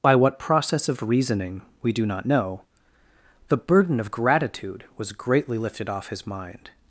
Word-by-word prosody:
By 135 Hz, -1 st, +7 dB
what 135 Hz, +1 st, +4 dB
process 160 Hz, 0 st, +1 dB
of 130 Hz, -5 st, -2 dB
reasoning, 110 Hz, -6 st, 0 dB, 0.2 s
we 115 Hz, -, +2 dB
do 115 Hz, -1 st, -1 dB
not 95 Hz, -2 st, -5 dB
know, 110 Hz, -9 st, +1 dB, 0.9 s
the -, -, +4 dB
burden 175 Hz, -7 st, +4 dB
of 110 Hz, -2 st, -5 dB
gratitude 115 Hz, +4 st, 0 dB
was 110 Hz, -1 st, -6 dB
greatly 125 Hz, +2 st, 0 dB
lifted 110 Hz, -1 st, -6 dB
off 100 Hz, -1 st, -6 dB
his 105 Hz, -2 st, -9 dB
mind. 95 Hz, -4 st, -12 dB
115 Hz, 165 wpm, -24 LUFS, 100-135 Hz, 0.9 s, By